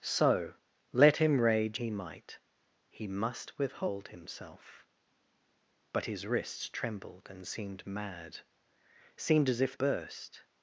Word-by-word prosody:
So, - - +2 0.4
let 145 +4 +9
him 150 -5 +4
rage 110 -1 +3
he 115 +1 -3
might, 95 -7 -9 0.5
he 110 - -9
must 100 +5 -5
withhold 125 -8 -3
himself. 85 -1 -14 1.1
But - - -1
his - - -5
wrists - - -2
trembled 100 -4 -7
and 95 -2 -13
seemed 100 -2 -7
mad, 100 -4 -8 0.8
seemed 150 -3 +4
as 125 0 +1
if 130 0 +1
burst. 140 +1 -3
110 Hz, 120 wpm, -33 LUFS, 100-130 Hz, 1.1 s, let